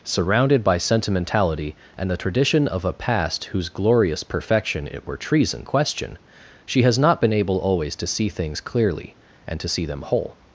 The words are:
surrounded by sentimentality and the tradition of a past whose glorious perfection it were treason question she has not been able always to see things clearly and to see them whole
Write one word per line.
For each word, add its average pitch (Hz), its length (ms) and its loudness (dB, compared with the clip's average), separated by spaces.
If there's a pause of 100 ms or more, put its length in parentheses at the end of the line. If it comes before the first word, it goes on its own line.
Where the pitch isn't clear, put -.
surrounded 113 600 2
by 90 160 4
sentimentality 90 960 0 (200)
and 95 140 -4
the 90 80 -2
tradition 139 500 0
of 92 160 -2
a 98 100 0
past - 520 -2
whose 90 240 -4
glorious 101 540 2
perfection 82 640 -2
it - 180 -10
were - 120 -8
treason - 480 0
question - 520 -2 (480)
she 127 180 2
has 117 140 6
not 147 240 4
been 107 120 4
able 98 260 2
always 87 380 0
to 85 100 -6
see 107 220 -2
things 78 320 -6
clearly - 560 -2 (320)
and 82 100 -6
to 85 100 -6
see 85 180 -2
them 71 160 -8
whole - 360 -2 (160)